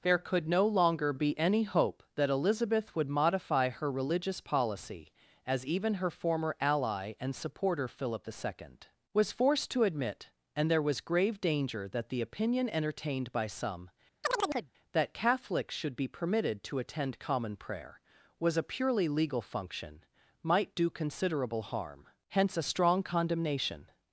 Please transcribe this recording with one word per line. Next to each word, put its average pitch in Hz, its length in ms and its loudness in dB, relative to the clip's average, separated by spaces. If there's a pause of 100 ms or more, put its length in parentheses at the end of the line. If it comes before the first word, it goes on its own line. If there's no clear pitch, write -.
There 180 160 4
could 175 300 0
no 175 180 4
longer 170 480 4
be 147 240 0
any 202 260 2
hope 151 400 2 (120)
that 143 140 2
Elizabeth 214 680 0
would 147 140 0
modify 147 600 2
her 143 220 -2
religious 151 500 -2
policy, 107 720 -4 (340)
as 127 200 -2
even 190 300 0
her 180 140 -2
former 160 500 -2
ally 113 600 0
and 131 160 -4
supporter 160 520 -2
Philip 117 380 -4
the 110 100 -8
Second. 80 540 -8 (260)
was 208 200 4
forced 277 400 2
to 247 100 2
admit, 147 460 -2 (260)
and 156 160 2
there 160 120 4
was 147 180 0
grave 190 400 0
danger 135 480 0
that 117 220 -4
the 123 100 -2
opinion 233 480 -2
entertained 151 640 -2
by 113 160 -2
some, 90 420 -6 (1040)
that 156 200 2
Catholics 214 600 -2
should 139 220 -6
be 135 120 -2
permitted 170 560 -2
to 139 140 -4
attend 135 420 -4
Common 117 360 -2
Prayer 76 440 -10 (400)
was 165 160 2
a 160 60 2
purely 240 460 0
legal 147 340 0
function, 87 640 -8 (380)
might 170 320 2
do 170 160 2
considerable 143 720 -2
harm. 80 460 -8 (200)
Hence 196 280 2
a 165 60 0
strong 180 400 2
condemnation 160 880 -2 (220)